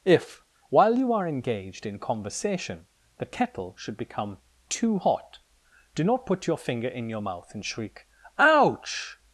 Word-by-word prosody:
If, -, -, +4 dB, 0.3 s
while 230 Hz, +2 st, +7 dB
you 255 Hz, -2 st, +3 dB
are 200 Hz, -5 st, 0 dB
engaged 120 Hz, -, -5 dB
in 100 Hz, -2 st, -8 dB
conversation, 105 Hz, -, -4 dB, 0.3 s
the -, -, -6 dB
kettle -, -, -4 dB
should -, -, -10 dB
become 100 Hz, -3 st, -7 dB, 0.3 s
too 225 Hz, -3 st, +1 dB
hot, 190 Hz, -, -1 dB, 0.6 s
do 150 Hz, -, 0 dB
not 255 Hz, +7 st, +2 dB
put 190 Hz, -1 st, -2 dB
your 165 Hz, -2 st, +1 dB
finger 125 Hz, -2 st, -4 dB
in 120 Hz, -3 st, -7 dB
your 110 Hz, -1 st, -6 dB
mouth 95 Hz, -4 st, -8 dB
and 105 Hz, -3 st, -10 dB
shriek 110 Hz, -4 st, -7 dB, 0.3 s
'Ouch!' -, -, +5 dB
125 Hz, 155 wpm, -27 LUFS, -, 0.6 s, while